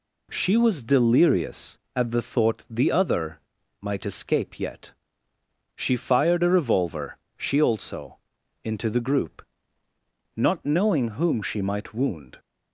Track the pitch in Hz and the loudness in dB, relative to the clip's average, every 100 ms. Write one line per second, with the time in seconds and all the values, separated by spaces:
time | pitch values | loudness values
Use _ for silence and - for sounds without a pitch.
0 | _ _ _ - - 226 233 160 113 135 | _ _ _ -4 2 4 4 0 2 4
1 | 117 123 170 98 67 - - - _ 127 | 6 6 4 4 0 -6 -10 -14 _ -4
2 | 120 117 - - 113 110 - 117 151 156 | -2 -2 -2 2 2 0 -6 -2 0 2
3 | 170 98 80 80 _ _ _ _ 101 101 | 2 0 -2 -8 _ _ _ _ -6 -4
4 | 101 - - 151 98 - 85 - - _ | -4 -6 -2 -2 -2 -6 -6 -6 -20 _
5 | _ _ _ _ _ _ _ - - 127 | _ _ _ _ _ _ _ -8 -2 -2
6 | - 127 160 175 175 180 123 101 87 80 | 2 2 2 2 2 2 2 2 2 -4
7 | 69 - _ _ - 143 143 110 - 82 | -8 -10 _ _ -2 2 2 0 -4 -8
8 | 69 - _ _ _ _ 113 110 113 117 | -10 -18 _ _ _ _ -6 -4 -2 -2
9 | 120 139 82 - - _ _ _ _ _ | 0 -2 -2 -10 -20 _ _ _ _ _
10 | _ _ _ - 131 180 143 160 214 160 | _ _ _ -2 -2 0 -2 0 2 0
11 | 117 104 170 120 - 107 98 104 - 110 | -2 -2 -2 -2 -4 -2 -2 -2 -6 -4
12 | 135 82 65 - _ _ _ | -4 -4 -12 -20 _ _ _